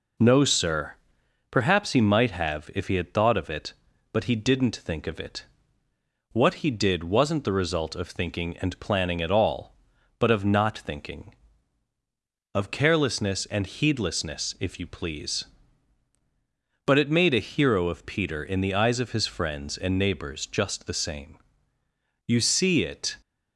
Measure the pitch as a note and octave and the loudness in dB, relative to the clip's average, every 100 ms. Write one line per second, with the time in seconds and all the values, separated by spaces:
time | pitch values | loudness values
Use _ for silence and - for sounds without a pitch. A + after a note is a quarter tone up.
0 | _ _ A2 C3+ C#3 - E2+ D#2 D2 - | _ _ 6 6 4 2 0 -2 -6 -14
1 | _ _ _ _ _ C3+ A#2+ G3+ - C#3 | _ _ _ _ _ 0 2 0 2 2
2 | G#2 G#2 B2 F2+ D#2+ D2+ - - - F#2 | 4 4 2 0 -4 -4 -6 -8 -2 -2
3 | E2+ - A2 G#2 D#2 D#2 - - _ _ | 0 2 2 2 -2 -8 -10 -20 _ _
4 | _ A2 A2+ A#2 B2+ C3+ B2+ - - D#2+ | _ -4 0 0 2 2 2 -2 -8 -6
5 | - D#2 - - - _ _ _ _ _ | -6 -10 -12 -14 -18 _ _ _ _ _
6 | _ _ _ A2+ D3+ - D#3+ G#2+ G2+ F2 | _ _ _ 2 2 2 -4 0 0 0
7 | E2+ G#2+ D3 D#3+ A#2 F#2+ E2+ E2+ D#2+ E2 | 2 2 2 0 0 0 0 -2 -4 -6
8 | F2 - F2 F2 E2+ E2 F#2 - - G2 | -8 -4 -6 -4 -6 -4 -6 -6 -2 0
9 | F2+ E2+ E2 G#2 F#2 G#1+ - _ _ _ | 0 -2 2 2 2 0 -12 _ _ _
10 | _ _ A#2 A2 G2+ G#2 G#2+ - - D2 | _ _ 2 4 4 2 2 -2 -10 -10
11 | - D2 - _ _ _ _ _ _ _ | -12 -14 -16 _ _ _ _ _ _ _
12 | _ _ _ _ _ G2+ G2+ - D3 E3 | _ _ _ _ _ -4 -4 0 2 4
13 | C3+ - G2+ F#2+ - G#2 F#2+ - D3 C3+ | 2 0 -2 -4 -4 -4 -4 -2 0 0
14 | F#2 - D#2+ C#2 - - A#2+ - E2+ - | -2 -2 -6 -8 -8 -6 -8 -8 -12 -8
15 | F2 D2+ - - - _ _ _ _ _ | -8 -8 -8 -8 -10 _ _ _ _ _
16 | _ _ _ _ _ _ _ _ - C#3 | _ _ _ _ _ _ _ _ 2 4
17 | C#3+ D#3+ F3+ A#2+ - - C#3 G2+ F2 E2 | 4 4 4 2 -2 2 4 4 2 -2
18 | - - F2 D#2 D2 F#2+ F#2+ F#2+ A#2 B2 | -6 -4 -4 -4 -4 -2 0 2 2 2
19 | A#2+ A2+ - - E2 D2 C#2+ - F#2 F#2+ | -2 -2 -4 -2 -4 -4 -8 -6 -2 2
20 | G2 E2 C#2+ - - - G2 - - F2 | 2 0 -6 -10 -6 -4 -4 -6 -8 -6
21 | - D2 D2 - _ _ _ _ _ _ | -6 -8 -14 -20 _ _ _ _ _ _
22 | _ _ - A#2+ - - F#3 D#3+ D#2 - | _ _ -2 0 2 0 2 2 0 -6
23 | - - _ _ _ | -10 -10 _ _ _